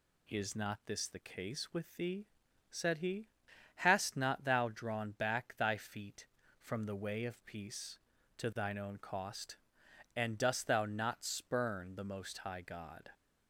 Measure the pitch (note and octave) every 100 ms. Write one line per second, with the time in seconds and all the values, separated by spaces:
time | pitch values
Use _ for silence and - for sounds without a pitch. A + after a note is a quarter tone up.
0 | _ _ - G#2+ G2 A2 G#2 G#2 - G#2
1 | - F#2 - - F#2+ C#3+ - E3+ E3 -
2 | F3 F#3+ G#3 _ _ _ _ - E3+ D#3+
3 | F3+ G3 A3 _ - - - - F3 G3+
4 | - C#3 C3 - C3+ B2+ A#2+ A2 A#2 G#2+
5 | G#2+ G#2 G#2+ A#2 - - A2 G#2+ - A2
6 | G2+ - - _ _ _ - A#2+ G#2 G2+
7 | G#2 G#2+ A#2+ A#2 - G#2+ G2+ - - -
8 | _ _ _ - A#2 A2 G2+ G2+ G2+ G2+
9 | - G2 F#2+ - - - _ _ - -
10 | - - A#2 A2 B2+ - - A#2 G#2+ G#2
11 | A2+ - - - - B2 A#2+ G2 F2+ F#2+
12 | G2 F#2+ F#2 - G2 F#2 F2 E2+ D#2+ D#2+
13 | - - _ _